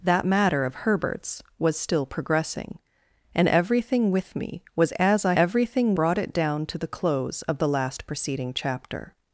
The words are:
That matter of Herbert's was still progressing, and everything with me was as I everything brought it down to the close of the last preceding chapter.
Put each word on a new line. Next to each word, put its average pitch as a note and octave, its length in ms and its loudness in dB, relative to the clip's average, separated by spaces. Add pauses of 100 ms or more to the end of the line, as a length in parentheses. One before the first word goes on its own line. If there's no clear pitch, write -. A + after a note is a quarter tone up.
That F3+ 220 2
matter F#3+ 400 2
of C3 120 -4
Herbert's - 680 -2 (140)
was D#3+ 200 0
still D3 280 0
progressing, - 760 -4 (560)
and F3 140 4
everything A3+ 640 2
with F#3+ 220 -2
me - 300 -8 (100)
was E3 200 2
as G3 320 2
I F#3 80 4
everything A3 600 2
brought E3 240 2
it - 140 -6
down D3+ 340 0
to - 120 -10
the D#3+ 100 -6
close D3 540 -2
of D3 160 -2
the D3+ 100 2
last C3+ 360 -2
preceding C3 480 -6
chapter. - 600 -6 (200)